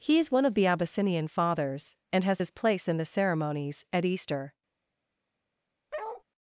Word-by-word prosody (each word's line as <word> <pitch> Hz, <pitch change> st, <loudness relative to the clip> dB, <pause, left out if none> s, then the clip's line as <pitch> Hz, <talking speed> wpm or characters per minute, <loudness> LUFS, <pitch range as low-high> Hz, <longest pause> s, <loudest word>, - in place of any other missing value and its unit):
He 310 Hz, +1 st, +5 dB
is 325 Hz, -3 st, +3 dB
one 260 Hz, +2 st, +5 dB
of 250 Hz, -, -1 dB
the 205 Hz, -3 st, +4 dB
Abyssinian 175 Hz, -1 st, +1 dB
fathers 155 Hz, -4 st, -2 dB
and 185 Hz, +1 st, +2 dB
has 195 Hz, -1 st, +2 dB
his 180 Hz, -2 st, 0 dB
place 210 Hz, 0 st, 0 dB
in 170 Hz, -2 st, 0 dB
the 160 Hz, -, -2 dB
ceremonies 150 Hz, -6 st, -1 dB
at 180 Hz, 0 st, +1 dB
Easter. 150 Hz, -6 st, -3 dB
175 Hz, 150 wpm, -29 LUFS, 155-195 Hz, -, He